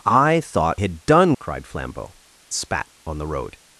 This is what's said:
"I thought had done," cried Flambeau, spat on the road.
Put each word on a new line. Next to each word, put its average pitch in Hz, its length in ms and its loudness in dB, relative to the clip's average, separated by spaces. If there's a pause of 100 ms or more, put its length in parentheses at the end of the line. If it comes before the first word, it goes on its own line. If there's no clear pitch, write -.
"I 156 380 4
thought 80 400 -2
had 92 300 -4
done," 165 320 6
cried 65 300 -10
Flambeau, 62 480 -10 (360)
spat - 380 -6 (160)
on 78 100 -8
the 76 100 -6
road. 67 300 -8 (220)